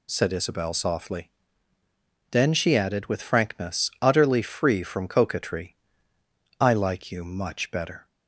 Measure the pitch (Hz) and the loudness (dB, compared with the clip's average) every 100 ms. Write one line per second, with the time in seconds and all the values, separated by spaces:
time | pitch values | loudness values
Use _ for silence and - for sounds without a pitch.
0 | - - 98 90 - 87 82 85 92 85 | -10 -2 0 0 -6 -6 -6 -4 -2 -4
1 | - 90 85 _ _ _ _ _ _ _ | -6 -10 -10 _ _ _ _ _ _ _
2 | _ _ _ 123 139 160 180 127 95 101 | _ _ _ 2 2 2 2 2 0 -4
3 | - 104 - 120 110 - 87 - - _ | -4 -8 0 2 2 -6 -8 -6 -6 _
4 | 131 147 143 123 - - 151 98 87 101 | 4 6 4 2 -2 0 2 2 -2 -6
5 | 92 - 117 90 - 82 90 _ _ _ | 0 2 2 0 -6 -8 -10 _ _ _
6 | _ _ _ _ _ _ 127 110 95 92 | _ _ _ _ _ _ 4 4 0 -2
7 | - 90 87 92 92 - - 90 82 82 | -8 -12 -8 -8 -8 -8 -6 -6 -6 -12
8 | _ _ | _ _